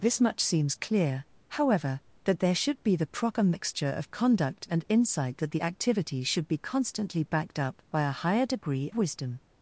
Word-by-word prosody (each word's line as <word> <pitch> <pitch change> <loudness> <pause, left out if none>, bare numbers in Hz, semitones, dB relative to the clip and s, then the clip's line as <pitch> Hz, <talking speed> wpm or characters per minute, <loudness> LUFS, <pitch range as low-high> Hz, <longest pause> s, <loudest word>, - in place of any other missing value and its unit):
This 235 +3 +3
much 235 -3 +3
seems 150 -5 +3
clear, 150 -9 0 0.2
however, 180 - +1 0.2
that 190 -4 +2
there 180 -1 +3
should 285 +8 0
be 205 -5 +3
the 165 -2 0
proper 230 - -1
mixture 165 -5 +1
of 150 +2 -6
conduct 215 - +1
and 165 -1 0
insight; 175 - +2
that 155 -2 -3
the 160 +1 -2
activity 170 - -1
should 150 +4 +1
be 160 - 0
constantly 210 - -2
backed 155 0 -2
up 135 -2 -3
by 155 -1 +1
a 140 +1 -2
higher 215 +10 +3
degree 150 - -3
wisdom. 140 - -2
170 Hz, 180 wpm, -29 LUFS, 145-220 Hz, 0.2 s, This